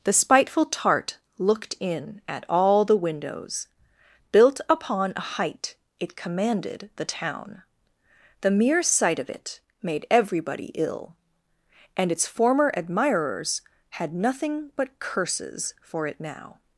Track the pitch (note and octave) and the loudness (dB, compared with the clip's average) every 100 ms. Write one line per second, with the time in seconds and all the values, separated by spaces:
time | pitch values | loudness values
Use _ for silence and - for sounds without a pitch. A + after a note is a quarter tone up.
0 | - G3+ - C4+ C4+ - D4+ - G3+ D3 | 4 2 6 4 4 0 -2 0 2 2
1 | - - _ - F#3+ G#3+ - - F#3+ D#3+ | -2 -14 _ -2 0 0 -4 -8 -6 -6
2 | D3+ - - C#3+ - E3+ F#3+ G3+ G#3 G#3+ | -8 -14 -12 -12 -2 2 4 4 4 2
3 | E3+ D3+ D3 E2 - - - _ _ _ | 2 -6 -10 -12 -10 -10 -10 _ _ _
4 | _ _ _ G3+ B3 C#4 - D#4+ - G3 | _ _ _ 8 8 6 0 0 2 -2
5 | F#3+ - - - E3 - - - _ _ | -2 -4 -8 -4 -4 -4 -14 -14 _ _
6 | E3+ - F3+ F3 A3 G#3+ - - G#3 - | -8 -6 -6 -2 0 -2 -4 -10 -14 -8
7 | D#3+ - E3 - - - _ _ _ _ | -8 -6 -8 -8 -14 -18 _ _ _ _
8 | _ _ _ _ G3 G3+ A#3+ E4+ E4 - | _ _ _ _ 2 4 4 4 2 2
9 | F#3+ D3+ B2 - - - _ _ F3 D3+ | 2 0 -6 -10 -12 -16 _ _ -6 -6
10 | - A#3 G3 E3+ D#3 C#3 - - D#3+ - | 4 4 4 -4 -4 -8 -10 -4 -4 -4
11 | - _ _ _ _ _ _ _ _ - | -12 _ _ _ _ _ _ _ _ -2
12 | F#3 E3 - - A#3 C4+ D4 - E3+ F3+ | 0 0 -4 2 2 4 2 0 -4 0
13 | C#4+ G3 D3 G2 D#3 - _ _ _ - | 2 2 0 -4 -6 -6 _ _ _ -8
14 | D#3+ E3+ A3+ C4 D#4 D4+ D4 - - _ | -6 -2 -2 -2 -4 -4 -8 -6 -6 _
15 | - - F3 - - - - _ _ E3 | -6 -4 -4 -6 -8 -10 -10 _ _ -6
16 | D3+ - D#3 - - - _ | -6 -6 -12 -12 -16 -20 _